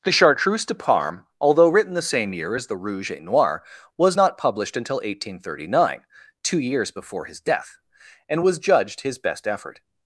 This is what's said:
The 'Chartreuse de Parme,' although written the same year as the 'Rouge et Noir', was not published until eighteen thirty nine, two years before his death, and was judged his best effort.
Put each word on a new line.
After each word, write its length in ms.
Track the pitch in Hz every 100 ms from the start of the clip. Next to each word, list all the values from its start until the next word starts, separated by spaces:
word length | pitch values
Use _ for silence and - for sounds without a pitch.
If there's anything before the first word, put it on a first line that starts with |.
The 80 | 190
'Chartreuse 540 | 175 170 135 190 220
de 80 | -
Parme,' 540 | 214 - 101 76 90 _ _
although 300 | 143 151 170
written 240 | 190 190
the 80 | 175
same 320 | 165 131 101
year 220 | 90 80
as 140 | 120 117
the 80 | 95
'Rouge 340 | 101 95 95
et 120 | 76
Noir', 400 | 80 131 101 73 - - - -
was 180 | 185
not 240 | 180 185 -
published 380 | 135 104 101 127
until 240 | 117 139
eighteen 380 | 107 98 107 92
thirty 360 | 92 73 78 139
nine, 300 | 135 64 _ - - _
two 160 | - 175
years 320 | 127 135 101
before 320 | 98 - 95
his 160 | - 80
death, 380 | - 110 - - _ _ - _ _
and 140 | 156
was 160 | 185 170
judged 420 | - 160 98 -
his 160 | 135 123
best 300 | 90 78 104
effort. 340 | 104 71 - _ _